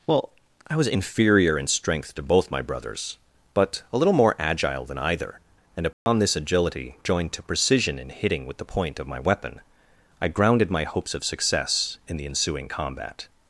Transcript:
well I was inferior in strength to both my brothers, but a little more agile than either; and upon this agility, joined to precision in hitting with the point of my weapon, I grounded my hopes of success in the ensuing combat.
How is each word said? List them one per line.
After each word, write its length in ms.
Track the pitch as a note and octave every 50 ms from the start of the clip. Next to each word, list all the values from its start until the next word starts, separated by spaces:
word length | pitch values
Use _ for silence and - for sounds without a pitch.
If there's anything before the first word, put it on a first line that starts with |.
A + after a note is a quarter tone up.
| _
well 240 | - D#3 - - - _ _ _ _ _ _ _
I 80 | - D#3
was 120 | D#3+ D3+
inferior 720 | A#2 - F#2+ F#2 - - - A2+ G#2+ G#2 G2 F2+ D#2+ D#2 C#2+
in 80 | C#2
strength 480 | C#2 - - - - E2 D2+ C#2+ - -
to 60 | -
both 300 | C#2+ C2+ E2+ F#2 - -
my 100 | - C2+
brothers, 560 | C2 - C#2 B1 A#1 A1 G#1 - - - - _ _ _ _ _ _ _ _
but 300 | G2+ G2 - - - - _
a 60 | -
little 160 | B2 D#3+ G3 G3
more 220 | C#3+ A2+ A2 -
agile 480 | - D#2 D#2 E2 E2 E2+ D2 C2+ C2+ B1+
than 120 | C2 C#2 C2
either; 420 | C#2 E2 F2 D#2+ B1 G1+ - - _ _ _ _ _ _ _
and 100 | F2+ E2+
upon 340 | E2 - _ _ A2+ A#2 A2
this 160 | G#2 F#2+ -
agility, 640 | D#2+ D2+ - F2+ F2+ F2 E2 - - B1+ B1 - _ _
joined 280 | - F#2 F2 E2+ D#2 -
to 100 | - -
precision 540 | - - - - - C3+ C3 - F2 C#2+
in 120 | C2 - C#2
hitting 360 | - - - G2+ F#2+ C#2+ B1+
with 120 | - - -
the 60 | G#2
point 360 | - - G#2 F#2 - - -
of 80 | D2
my 120 | C#2 C2 B1+
weapon, 420 | C2+ F2+ G2+ - - - A#1+ - _ _ _ _ _ _ _ _ _ _ _ _
I 80 | -
grounded 420 | F2 E2+ - G2+ A2 A#2+ A#2+ G#2+ F2
my 140 | F#2 D#2+ D2+
hopes 300 | - - F2+ - - -
of 100 | C#2+ -
success 760 | - - - - - - D#2 C2+ - - - - - - - _
in 100 | - E2+
the 80 | D2+ C#2+
ensuing 420 | C#2+ C#2+ - - - D2+ C#2 C#2+
combat. 600 | - - - D#2 C2+ C2+ C2 A1 G#1+ - - - _ _ _ _